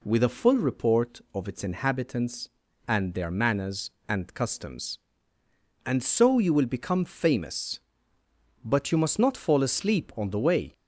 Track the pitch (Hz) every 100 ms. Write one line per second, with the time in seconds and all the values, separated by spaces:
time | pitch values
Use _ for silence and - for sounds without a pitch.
0 | 104 113 120 - 240 269 151 - 117 113
1 | 120 - _ 101 95 - 101 90 135 131
2 | 123 123 120 - - _ _ _ - 107
3 | 95 90 85 92 117 104 95 98 - _
4 | - 101 87 - 120 - 76 64 - -
5 | _ _ _ _ _ _ _ _ - 131
6 | - - 247 262 185 147 123 127 - 185
7 | 175 - 170 120 73 - - - _ _
8 | _ _ _ _ _ _ 113 139 - 160
9 | 156 - 254 262 - 143 135 - 196 208
10 | - - 101 104 143 165 71 _